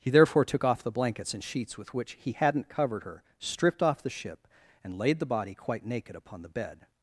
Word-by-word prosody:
He - - -2
therefore 150 0 +9
took 140 +1 -2
off 125 -2 +3
the 120 - -3
blankets 120 -1 -2
and 100 -2 -9
sheets 120 -5 -5
with 105 +4 -14
which 125 -2 -4
he 130 - -5
hadn't 145 +4 +2
covered 125 - -1
her, - - -14 0.2
stripped 175 +1 +2
off 155 -4 +4
the - - -4
ship, - - -10 0.4
and 90 -1 -9
laid 140 +10 +2
the 165 - -2
body 110 -6 -2
quite 110 +1 -5
naked 115 0 -6
upon 85 - -15
the 85 - -15
bed. 80 - -8
125 Hz, 230 wpm, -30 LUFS, 105-145 Hz, 0.4 s, therefore